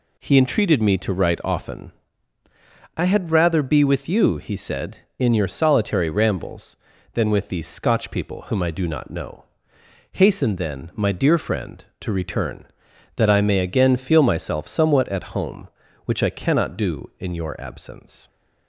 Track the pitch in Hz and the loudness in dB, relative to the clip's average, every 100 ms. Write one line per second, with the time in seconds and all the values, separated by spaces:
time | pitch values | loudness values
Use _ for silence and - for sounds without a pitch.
0 | _ _ - 139 131 - 202 139 107 95 | _ _ 2 4 4 0 2 2 2 0
1 | - 90 87 85 - 85 - 55 50 _ | -2 0 0 0 -2 -4 -6 -12 -14 _
2 | _ _ _ _ _ _ _ _ - - | _ _ _ _ _ _ _ _ -14 -2
3 | 180 202 170 160 170 160 135 147 143 135 | 0 0 2 2 4 2 2 2 4 0
4 | - 202 160 76 - 101 - 69 85 110 | 0 2 2 0 -4 -6 -4 -4 -6 -10
5 | _ _ 123 113 98 - 160 135 - 101 | _ _ 2 2 0 0 2 2 2 0
6 | 82 85 110 92 52 52 - - _ _ | 0 2 0 0 -6 -12 -16 -20 _ _
7 | _ - 107 104 - 87 80 - 135 117 | _ -2 2 0 0 -6 -4 -4 0 0
8 | - - - 52 - 104 87 82 87 71 | -2 -6 -6 -12 -6 -2 -2 -2 -4 -4
9 | - 85 62 50 _ _ _ _ _ _ | -8 -10 -10 -12 _ _ _ _ _ _
10 | _ - 202 196 123 90 82 67 80 - | _ 2 2 4 -2 0 -4 -4 -10 -2
11 | 101 92 135 165 - 76 52 50 - _ | -2 2 2 2 0 -6 -6 -14 -20 _
12 | - 95 87 113 80 52 - _ _ _ | -4 -4 -2 -4 -4 -6 -18 _ _ _
13 | _ - 107 104 104 98 92 127 131 127 | _ 0 2 4 4 2 2 4 4 2
14 | - 156 123 82 - 80 - - 160 143 | 4 4 6 2 -2 -4 -2 0 2 2
15 | - 95 - 104 76 50 - _ _ _ | 0 -4 -4 -4 -4 -8 -16 _ _ _
16 | - 113 98 - - 143 76 92 101 73 | -4 0 0 -2 -2 0 0 -2 -2 -2
17 | - _ 92 85 80 - 65 - - 55 | -10 _ -6 -4 -6 -6 -10 -12 -14 -14
18 | - - - _ _ _ | -16 -18 -18 _ _ _